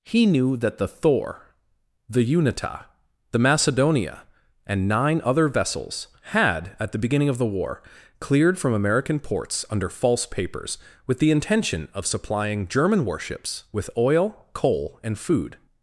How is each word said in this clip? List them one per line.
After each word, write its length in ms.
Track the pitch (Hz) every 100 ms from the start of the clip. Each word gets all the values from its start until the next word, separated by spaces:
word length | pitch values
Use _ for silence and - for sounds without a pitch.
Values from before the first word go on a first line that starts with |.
He 220 | - 226
knew 320 | 220 147 127 127
that 200 | 113 -
the 100 | 98
Thor, 680 | - 160 127 - - - _ _ _ _ _ -
the 160 | 120
Unita, 600 | 120 165 143 - - - - _ _ _ _
the 80 | 117
Macedonia, 840 | 127 147 - 127 147 151 80 - - _ _ _
and 220 | - 101 95
nine 340 | 107 143 160
other 240 | 123 139 156
vessels 600 | 123 98 - - - - _
had, 520 | - 214 170 82 92 -
at 120 | 110
the 80 | 110
beginning 300 | 117 143 143
of 80 | 123
the 80 |
war, 360 | 117 98 76 - - - - _
cleared 380 | - 139 170 185
from 140 | 135
American 460 | 110 101 117 - 151
ports 460 | - 92 - - -
under 200 | 107 90
false 360 | - 123 120
papers 520 | - - - - - - - - -
with 120 | 127
the 120 | 156
intention 560 | 151 - 220 - 85 73
of 120 | 101
supplying 600 | - 107 - 104 104 104 95
German 380 | 131 170 214
warships 600 | 113 76 - - - - _
with 180 | 104 - -
oil, 480 | 123 160 202 - _
coal, 460 | - 139 85 76 -
and 140 | 113 104
food. 400 | - 143 62 - _ _